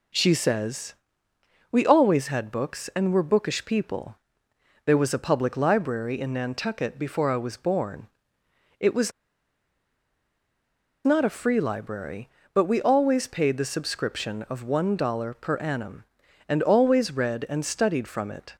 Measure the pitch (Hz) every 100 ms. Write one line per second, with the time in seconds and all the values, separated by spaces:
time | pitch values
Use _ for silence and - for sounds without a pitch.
0 | _ - 180 160 - 113 110 127 - -
1 | _ _ _ _ _ _ _ 240 - 311
2 | 240 156 135 135 110 117 139 - - 185
3 | 190 185 156 214 156 - - 220 - 95
4 | - - _ _ _ _ _ _ - 147
5 | 143 135 - 143 127 131 147 214 143 117
6 | 117 131 135 127 127 127 226 214 120 139
7 | 147 - 143 123 120 - 175 185 107 101
8 | 104 _ _ _ _ _ _ _ 202 -
9 | 214 - _ _ _ _ _ _ _ _
10 | _ _ _ _ _ _ _ _ _ _
11 | 262 311 240 - - 226 135 107 107 104
12 | 80 98 139 _ _ - 175 226 - 269
13 | 277 262 - - 143 131 139 160 151 -
14 | 120 - 117 107 - 127 120 147 185 196
15 | 135 113 117 120 - 147 156 131 104 107
16 | - _ _ _ - 151 151 214 254 262
17 | 220 131 120 117 113 147 151 - 220 151
18 | 107 - 104 98 -